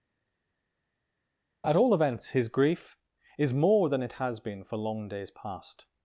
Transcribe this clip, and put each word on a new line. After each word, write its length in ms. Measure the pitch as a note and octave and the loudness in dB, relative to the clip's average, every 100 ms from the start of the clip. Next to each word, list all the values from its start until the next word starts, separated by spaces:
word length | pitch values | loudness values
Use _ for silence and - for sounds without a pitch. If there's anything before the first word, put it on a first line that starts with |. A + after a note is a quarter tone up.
| _ _ _ _ _ _ _ _ _ _ _ _ _ _ _ _ | _ _ _ _ _ _ _ _ _ _ _ _ _ _ _ _
At 120 | D3+ D#3+ | 0 4
all 180 | B3+ | 4
events 380 | F#3 D3 A2+ - | 4 2 0 -2
his 180 | C3 A2+ | -2 0
grief 480 | C3+ C#3+ E3+ - _ _ _ _ - | 2 2 2 -8 _ _ _ _ -2
is 160 | D3 | 0
more 380 | C3 E3+ G#3+ E3 | 2 4 4 2
than 100 | C3+ | 0
it 120 | B2 | -4
has 260 | - B2+ A2 | -4 -4 -4
been 240 | A2 G2+ | -8 -10
for 140 | F#2+ A2 | -8 -6
long 320 | A2 A2 G#2 | -4 -6 -6
days 200 | G2+ G2 | -8 -10
past. 560 | - G#2 F2+ - - _ _ | -12 -12 -10 -12 -16 _ _